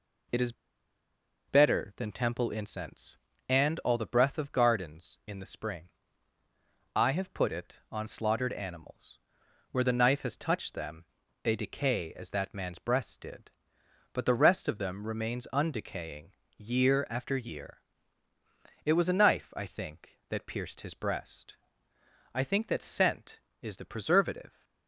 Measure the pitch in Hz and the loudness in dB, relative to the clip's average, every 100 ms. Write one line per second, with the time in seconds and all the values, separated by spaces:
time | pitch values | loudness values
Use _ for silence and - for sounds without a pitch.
0 | _ _ _ 120 123 - _ _ _ _ | _ _ _ -2 -2 -4 _ _ _ _
1 | _ _ _ _ _ 139 143 95 101 - | _ _ _ _ _ 6 6 4 -2 -8
2 | 107 - 120 120 120 107 104 95 85 - | -8 -2 -2 0 -2 -2 -6 -8 -8 -10
3 | - - _ _ - 131 147 160 - 117 | -16 -18 _ _ 0 2 2 0 0 0
4 | 107 120 135 - 139 - 120 110 82 80 | 2 4 4 2 -2 4 4 4 -2 -10
5 | - - - 98 95 - 107 87 87 _ | -14 -14 -10 -10 -8 -6 -6 -6 -12 _
6 | _ _ _ _ _ _ _ _ _ 107 | _ _ _ _ _ _ _ _ _ 2
7 | 120 151 190 - 123 85 - - _ 110 | 2 2 -4 0 0 0 -8 -20 _ -6
8 | 107 - 107 110 127 - 95 85 - - | -4 0 2 2 0 -2 -6 -8 -14 -18
9 | - - _ _ _ _ _ 127 127 123 | -20 -20 _ _ _ _ _ 0 2 4
10 | 123 143 123 - - 170 - - 78 80 | 4 2 -2 -6 -2 -2 -2 -6 -8 -10
11 | - _ _ _ 117 110 110 - 139 110 | -20 _ _ _ -2 -2 -4 -2 0 0
12 | 82 - 92 101 95 98 92 90 - 127 | -4 -10 -4 -4 -4 -4 -6 -6 0 0
13 | - - 78 - - _ _ _ _ _ | 0 -10 -12 -12 -18 _ _ _ _ _
14 | _ - 123 120 151 190 - 104 98 95 | _ -2 0 6 6 6 -2 -2 -4 -4
15 | 107 110 113 123 - 135 160 120 - 92 | -6 -4 -4 -4 -2 0 0 -2 -6 -8
16 | 82 73 82 _ _ - 104 123 127 139 | -8 -10 -14 _ _ -18 -2 2 4 4
17 | - 117 - 135 113 76 69 - _ _ | 0 -6 -2 -4 -4 -10 -10 -16 _ _
18 | _ _ _ _ _ _ - _ - 165 | _ _ _ _ _ _ -20 _ 2 4
19 | 170 185 208 95 - - 104 - 87 80 | 4 6 6 4 -4 -8 -8 -6 -8 -10
20 | - _ _ 107 - 104 92 - 92 - | -20 _ _ -6 -4 -6 -6 -6 -8 -4
21 | 104 85 - - - - _ _ _ _ | -4 -4 -6 -14 -14 -20 _ _ _ _
22 | _ _ _ 131 135 202 220 143 - - | _ _ _ -4 0 0 0 -2 0 2
23 | 185 92 - - _ _ 117 98 95 113 | 2 2 -12 -20 _ _ -8 -6 -8 -6
24 | 104 185 156 - - _ _ _ | 4 4 4 -6 -12 _ _ _